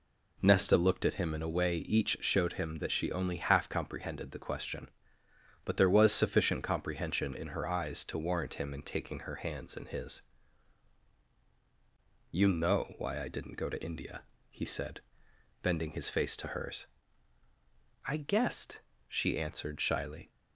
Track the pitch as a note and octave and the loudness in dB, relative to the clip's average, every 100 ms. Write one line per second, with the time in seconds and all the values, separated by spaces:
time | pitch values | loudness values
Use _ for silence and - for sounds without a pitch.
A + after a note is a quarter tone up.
0 | _ _ _ - G2 F#2+ - F#2 F2+ - | _ _ _ 2 6 8 8 6 4 2
1 | E2 - E2+ D#2 E2 E2+ F2+ E2+ - A2 | 0 0 -2 -2 -2 0 2 0 2 2
2 | G#2 - - F#2+ F2 - E2 D#2+ F2 - | 2 -2 0 2 2 -2 -4 -4 -2 -2
3 | D2+ F2 F#2 F2 - F#2 - F2+ D2+ - | -2 0 -2 -2 4 2 4 -4 -4 -6
4 | D#2+ D2+ D2 - - D#2+ - D2+ E2 _ | -6 -6 -8 -8 -6 -6 -6 -8 -10 _
5 | _ _ _ _ - _ - F2+ F#2+ G#2 | _ _ _ _ -20 _ -6 4 6 8
6 | G#2+ - G#2+ G#2+ - D2+ - E2 D#2+ D2+ | 8 6 6 4 2 -2 0 -2 -2 -4
7 | E2+ - C#2+ C2+ E2 D2+ D2+ F2+ D2+ - | -4 -2 -4 -4 -6 -4 -2 -2 -2 -4
8 | - E2+ E2 F2 D2 - C#2+ C#2 - D#2+ | -2 -2 0 0 -2 -4 -4 -4 -4 -4
9 | - - - D2 E2 D2 - - - C#2 | -4 -8 -8 -6 -6 -6 -8 -10 -6 -8
10 | - - _ _ _ _ _ _ _ _ | -6 -8 _ _ _ _ _ _ _ _
11 | _ _ _ _ _ _ _ _ _ _ | _ _ _ _ _ _ _ _ _ _
12 | _ _ _ G2 G2+ E2+ E2+ F#2+ - - | _ _ _ 2 4 4 2 2 0 -6
13 | - C#2+ C#2 - - - D2+ - - D#2 | -4 -4 -4 -6 -8 -6 -4 -4 -6 -8
14 | D2 - - _ _ - - - C#2 - | -8 -12 -16 _ _ -6 -2 -2 -4 -10
15 | _ _ - _ _ _ F2+ E2 D#2+ D#2 | _ _ -20 _ _ _ 0 0 -2 -2
16 | - E2 D2 - - - - - - _ | -2 0 0 0 -2 -6 -6 -6 -8 _
17 | _ _ _ _ _ _ _ _ _ _ | _ _ _ _ _ _ _ _ _ _
18 | - D#3 C#3+ G#3 B3+ - - - _ _ | -6 -6 0 2 2 -2 -4 -8 _ _
19 | _ - - B1+ D#2 - D#2 D2+ - D2 | _ -2 0 0 -2 -4 -6 -4 -2 0
20 | D2 D#2 - _ _ | -2 -10 -16 _ _